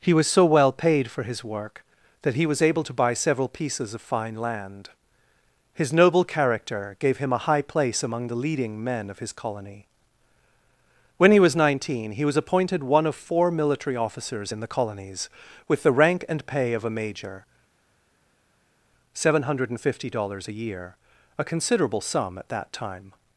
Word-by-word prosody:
He 175 - +4
was 160 -1 +5
so 180 +5 +7
well 150 -5 +6
paid 145 -6 +1
for - - -6
his 120 -1 -7
work 110 -2 -10 0.4
that - - +1
he 160 +6 +1
was 150 0 -1
able 160 0 +4
to 150 - -10
buy 120 -2 +2
several 130 +3 0
pieces 130 -6 -6
of 115 - -10
fine 110 0 -5
land. 100 -4 -8 0.9
His - - -2
noble 175 +2 +7
character 110 - -2
gave 135 -2 +1
him 140 -1 -3
a 125 - -1
high 150 -3 +3
place 140 -5 -1
among 120 -3 -5
the 120 - -6
leading 120 -5 -4
men 115 -5 -5
of 100 - -17
his 115 -4 -7
colony. 100 -2 -11 1.3
When 190 +3 +9
he 210 - +9
was 175 -3 +6
nineteen, 135 -7 +1
he 150 +7 -3
was 145 0 0
appointed 185 +3 +1
one 150 +4 +3
of 155 - -1
four 175 +1 +1
military 145 -4 -1
officers 115 -2 -5
in 110 -1 -8
the 115 - -7
colonies, 100 -7 -5 0.4
with - - 0
the - - +6
rank 160 +6 +5
and 155 -4 -5
pay 130 -3 -1
of 115 0 -3
a - - -1
major, 105 -3 -8 1.7
seven 155 -2 +2
hundred 130 -4 -3
fifty 130 - -3
dollars 100 -4 -6
a 105 - -9
year 100 -5 -9 0.4
a - - +1
considerable 165 - 0
sum - - -3
at - - -15
that - - -7
time. 95 +1 -10
125 Hz, 175 wpm, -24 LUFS, 110-155 Hz, 1.7 s, When